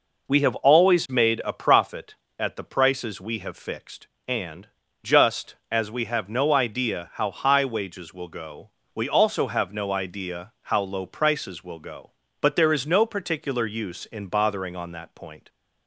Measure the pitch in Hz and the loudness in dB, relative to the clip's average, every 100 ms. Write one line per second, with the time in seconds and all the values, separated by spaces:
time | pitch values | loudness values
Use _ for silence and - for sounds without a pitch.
0 | _ _ - 139 139 104 139 156 185 175 | _ _ 0 2 2 2 6 8 8 4
1 | - 127 113 110 107 - - 127 101 85 | 2 2 2 2 -4 -2 6 6 4 -10
2 | - - _ - 104 - - - 135 135 | -14 -20 _ -6 -6 -6 -6 2 2 2
3 | 117 98 98 113 95 - - 76 - - | -6 -8 -8 -6 -8 -8 -10 -10 -12 -20
4 | - _ - 123 85 80 101 _ _ _ | -20 _ -6 -6 -6 -10 -18 _ _ _
5 | 107 143 120 - - - _ 113 104 120 | 4 6 6 0 -12 -20 _ -2 -2 -6
6 | 107 117 95 117 147 143 120 104 123 90 | -2 -4 -2 -2 2 2 0 -2 -4 -4
7 | 85 - 107 - 135 139 135 113 98 90 | -8 -4 -4 0 2 2 2 -2 -4 -8
8 | 82 92 87 85 80 76 - _ _ - | -14 -10 -10 -10 -12 -14 -18 _ _ -8
9 | 127 151 214 - 131 113 95 104 101 95 | 0 2 2 2 -2 0 -2 -4 -2 -2
10 | 95 98 92 87 98 _ - 107 98 95 | -4 -6 -6 -8 -10 _ -2 -2 0 -4
11 | 92 - 151 151 - 87 90 82 82 76 | -6 0 0 0 -6 -12 -12 -12 -12 -14
12 | 67 _ _ _ 147 143 160 147 135 180 | -18 _ _ _ 2 4 2 2 2 2
13 | 220 202 - 156 143 123 113 110 101 85 | 2 -2 -6 -4 -2 -2 -2 -4 -6 -8
14 | - 107 98 104 107 98 92 90 87 85 | -12 -10 -2 0 2 0 -6 -6 -8 -10
15 | 82 - 82 78 _ _ _ _ | -14 -16 -16 -16 _ _ _ _